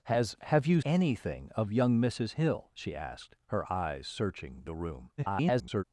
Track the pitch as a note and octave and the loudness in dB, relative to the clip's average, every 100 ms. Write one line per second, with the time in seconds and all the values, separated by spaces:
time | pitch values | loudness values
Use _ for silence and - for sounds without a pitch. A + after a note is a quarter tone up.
0 | - A#2 A2+ - - D3+ C#3+ E3+ C#3 F3+ | 2 2 2 -4 2 2 6 4 4 4
1 | F3 A2+ - C2+ C2+ - G#2+ A2 B2 A#2 | 4 2 -4 -6 -6 -2 0 4 4 4
2 | B2 - A2 - D#3+ A#2+ - - - D2 | 2 0 -4 0 0 0 -6 -10 -8 -6
3 | D2 - - _ _ G#2 - F#2 E2 C#2 | -8 -10 -16 _ _ -4 -2 -2 -2 -4
4 | - - G2+ - C#2+ C2 C2 D#2+ E2+ C2 | -10 -4 -4 -4 -14 -12 -10 -6 -6 -8
5 | B1+ - C3+ G2 E3+ B2 F3+ G#2 - | -12 -6 -2 0 2 0 -2 -4 -4